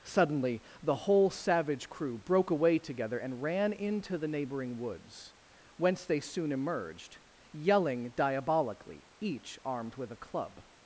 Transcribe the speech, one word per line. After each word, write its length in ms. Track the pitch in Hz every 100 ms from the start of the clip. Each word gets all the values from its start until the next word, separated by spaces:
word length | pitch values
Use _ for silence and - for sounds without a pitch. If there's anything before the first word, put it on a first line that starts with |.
Suddenly 600 | - 202 160 147 127 117 - -
the 140 | 156
whole 340 | 139 - 202 196
savage 600 | - - 170 151 139 -
crew 280 | - 143 117
broke 320 | 123 185 185
away 300 | 156 165 165
together 380 | - 123 113 120
and 240 | 127 123
ran 300 | 147 185 208
into 460 | 202 202 208 - 175
the 100 | 156
neighboring 500 | 151 135 139 127 117
woods, 580 | 120 87 98 - - - - - - -
whence 280 | 180 185
they 140 | - 151
soon 320 | - - 156
emerged, 680 | 135 143 151 85 80 - - - - -
yelling 580 | 151 156 202 160 123 120
diabolically, 920 | 143 139 135 127 160 123 98 - - - -
each 400 | 214 123 - -
armed 320 | 135 123 113
with 160 | 117 120
a 60 | 113
club. 460 | - 170 92 - - -